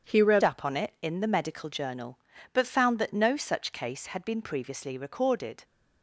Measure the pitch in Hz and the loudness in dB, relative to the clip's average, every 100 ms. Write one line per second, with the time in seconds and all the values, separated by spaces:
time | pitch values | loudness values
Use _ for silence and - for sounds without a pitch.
0 | - 214 208 208 196 - 139 135 202 _ | 4 6 8 6 4 2 -4 -2 -4 _
1 | 165 175 220 190 156 - 156 - 135 123 | -4 -2 0 0 0 -8 -10 -6 -6 -6
2 | 120 127 _ - - 254 233 269 247 226 | -10 -14 _ -20 -2 0 2 2 2 2
3 | 220 208 220 285 - 170 - - 123 131 | -2 2 2 2 -2 -4 -4 -6 -8 -8
4 | - 185 226 226 - 143 123 131 143 127 | -10 -8 -4 -4 -4 -6 -6 -8 -8 -8
5 | 139 - 262 240 113 113 _ _ _ _ | -10 0 0 0 -4 -12 _ _ _ _